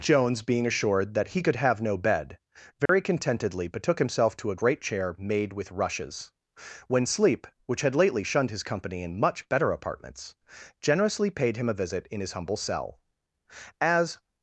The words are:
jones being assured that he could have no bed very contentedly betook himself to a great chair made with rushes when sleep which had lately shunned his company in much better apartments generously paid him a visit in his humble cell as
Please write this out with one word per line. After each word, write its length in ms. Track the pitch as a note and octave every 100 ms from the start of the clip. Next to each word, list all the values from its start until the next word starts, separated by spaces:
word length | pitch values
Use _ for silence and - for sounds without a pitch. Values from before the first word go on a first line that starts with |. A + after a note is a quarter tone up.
jones 400 | - C#3+ B2 A#2
being 240 | A2 A#2+
assured 480 | A#2+ - A2 G2 G2+
that 140 | G#2+ G2+
he 160 | F#3
could 140 | E3+ A#2+
have 220 | C3+ G#2+
no 160 | A2
bed 440 | G2 A2 F2+ C#2 - _ - - _
very 220 | C#3+ F#3+
contentedly 680 | F#3+ E3+ C#3+ A#2 G#2+ F#2 F2
betook 320 | - - E3+
himself 360 | B2+ - A2+
to 140 | - A2
a 60 |
great 280 | F#2 A#2 D3
chair 360 | - G2+ F#2 F2
made 340 | G2+ G#2 G#2
with 200 | G2 F#2+
rushes 580 | F#2 F#2 - D2 - - _ _ - - - -
when 180 | B2+
sleep 440 | B2 - G#3 A2+ - _ -
which 140 | A#2+
had 160 | C#3+ C3+
lately 260 | F#3+ A#2+
shunned 280 | F#2+ D3 B2+
his 120 | G#2+
company 400 | - G2+ G2 F2+
in 160 | F2 F2+
much 300 | D#3 - -
better 240 | C3 C3+
apartments 640 | D#2+ - - C2+ - - _ _ - - _
generously 500 | - D#3 G#3+ - G#3
paid 260 | - B2 A2
him 120 | A#2+
a 100 | G2
visit 280 | F2+ F2+ -
in 80 | G#2+
his 100 | F#2+
humble 260 | F#2 F2 G#2
cell 440 | - E2+ A#1 - _ _ _ _ _ - - _
as 380 | D#3 E3+ E3 - _ _